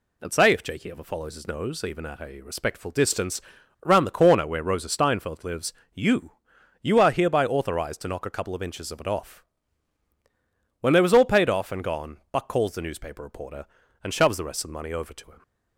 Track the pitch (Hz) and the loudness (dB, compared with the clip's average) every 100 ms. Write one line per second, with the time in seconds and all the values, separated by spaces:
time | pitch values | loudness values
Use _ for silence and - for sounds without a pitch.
0 | _ _ - - 214 120 - 80 - 73 | _ _ -4 4 4 4 -4 -10 -12 -14
1 | - 87 78 78 73 76 107 160 90 78 | -8 -8 -8 -10 -8 -6 -6 -6 -8 -8
2 | 80 71 76 67 67 - 113 - 90 135 | -10 -12 -14 -14 -14 -6 -6 -6 -6 0
3 | 139 - 92 - - - _ _ 151 190 | 2 0 -4 -6 -12 -20 _ _ 2 4
4 | 107 - 170 131 78 80 80 92 80 - | 4 6 6 6 2 -4 -2 -2 -2 0
5 | 147 110 - 80 90 85 - _ _ - | 2 0 -4 -10 -8 -8 -8 _ _ -4
6 | 151 254 - _ _ _ _ _ - 226 | 0 0 -2 _ _ _ _ _ 2 6
7 | 185 120 175 151 135 139 127 85 78 - | 6 4 2 2 2 0 0 -2 -4 -6
8 | 90 92 101 - 95 92 90 - 80 78 | -6 -6 -6 -8 -6 -6 -8 -8 -12 -8
9 | 82 101 - - _ _ _ _ _ _ | -4 -4 -6 -20 _ _ _ _ _ _
10 | _ _ _ _ _ _ _ _ 123 170 | _ _ _ _ _ _ _ _ 4 4
11 | 180 233 254 208 160 95 - 95 90 78 | 6 6 6 4 4 0 -2 -6 -4 -6
12 | 76 73 _ 131 - 127 104 90 82 78 | -8 -16 _ -6 -2 -2 0 -4 -8 -10
13 | 80 76 71 - 67 71 - _ _ _ | -14 -14 -16 -14 -14 -14 -16 _ _ _
14 | 98 - 156 90 76 - - 78 78 82 | -10 2 2 2 -6 -8 -10 -10 -6 -6
15 | 78 - - - _ _ _ | -8 -14 -20 -20 _ _ _